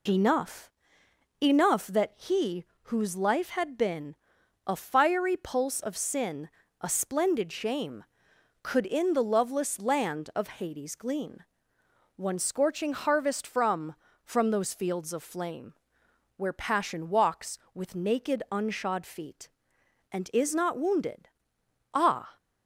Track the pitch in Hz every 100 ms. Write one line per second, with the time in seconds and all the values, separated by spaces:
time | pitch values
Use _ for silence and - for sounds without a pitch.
0 | - 190 208 311 175 - - _ _ _
1 | _ _ _ _ 285 285 381 233 - 202
2 | 208 _ - 381 233 175 - _ - 233
3 | 208 180 196 269 359 - 330 240 214 165
4 | 147 160 _ _ _ _ - 190 - 262
5 | 302 359 370 359 - 254 262 - 220 185
6 | - 285 214 147 156 _ _ _ 180 -
7 | - 277 370 294 175 - 214 277 165 113
8 | - _ _ _ _ _ - 254 208 285
9 | 359 277 220 220 240 277 285 - 208 285
10 | 202 151 156 - 208 - 170 151 147 -
11 | 233 294 208 - - _ _ _ _ _
12 | _ - 190 185 - - 294 302 302 269
13 | 294 302 285 269 - 247 233 170 156 -
14 | _ _ - 240 226 214 180 - 180 175
15 | 160 170 - 175 175 151 123 _ _ _
16 | _ _ _ - 190 - - 208 196 170
17 | 160 208 196 - - - _ - 185 180
18 | 190 254 - 262 - 202 214 202 196 185
19 | - - 151 - - _ _ _ _ _
20 | _ 190 185 226 285 311 349 247 339 381
21 | 165 - _ _ _ _ _ _ _ -
22 | 240 131 - - _ _